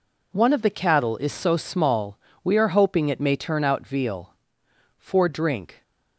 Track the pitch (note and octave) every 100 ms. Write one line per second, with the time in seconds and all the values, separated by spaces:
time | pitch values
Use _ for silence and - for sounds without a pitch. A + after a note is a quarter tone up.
0 | _ _ _ F3+ A#3+ C#4 G#3 - F3+ D#3
1 | A#2+ A2+ C#3 - F3+ E3 - F#3 D3+ A2+
2 | G#2 - _ _ F3+ G#3+ A3 F#3 G3 -
3 | D3 C#3 C#3+ C#3+ - D#3 C#3+ C#3 - C3+
4 | B2 F#2+ F2 _ _ _ _ _ _ _
5 | - F#3+ F3 D3 D#3+ A#2 F2+ - _ _
6 | _